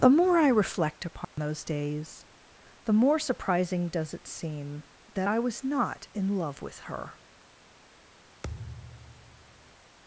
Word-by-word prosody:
The 255 - +11
more 345 +5 +7
I 310 - +7
reflect 195 - +2
upon 160 -2 -8
those 150 0 -3
days, 150 0 -5 0.6
the 220 - +2
more 260 +8 +7
surprising 180 - 0
does 160 -3 -3
it - - -11
seem 150 -2 -7 0.3
that 190 0 0
I 210 +3 +2
was 240 +1 -2
not 275 +2 -1
in 195 -3 -1
love 170 -8 -2
with - - -10
her. - - -9
185 Hz, 125 wpm, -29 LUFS, 155-250 Hz, 0.6 s, The